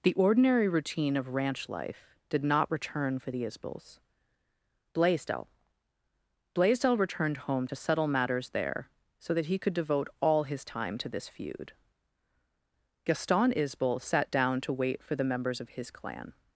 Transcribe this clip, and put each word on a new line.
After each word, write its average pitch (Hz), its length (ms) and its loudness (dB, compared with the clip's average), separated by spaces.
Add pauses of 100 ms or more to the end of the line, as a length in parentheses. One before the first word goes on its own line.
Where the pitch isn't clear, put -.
The 180 120 4
ordinary 220 520 6
routine 156 480 0
of 131 200 -4
ranch 135 340 -2
life - 480 -8 (120)
did 139 140 0
not 147 280 2
return 139 480 -2
for 131 120 -6
the 123 120 -4
Isbels. - 580 -8 (920)
Blaisdell 165 520 2 (1080)
Blaisdell 240 420 4
returned 160 420 0
home 131 300 -2
to 131 100 -6
settle 160 320 0
matters 127 440 0
there, 90 400 -4 (280)
so - 140 -4
that 160 140 0
he 185 100 0
could 190 160 0
devote 147 380 -2 (100)
all 156 220 4
his 139 220 -6
time 110 340 -6
to - 100 -8
this - 200 -6
feud. - 440 -10 (1300)
Gaston 190 480 2
Isbel 131 460 0
sat - 300 0
down 131 320 2
to 139 120 -4
wait 131 300 -2
for - 120 -4
the 135 100 0
members 127 360 -2
of 120 100 -12
his - 180 -10
clan. - 460 -12 (200)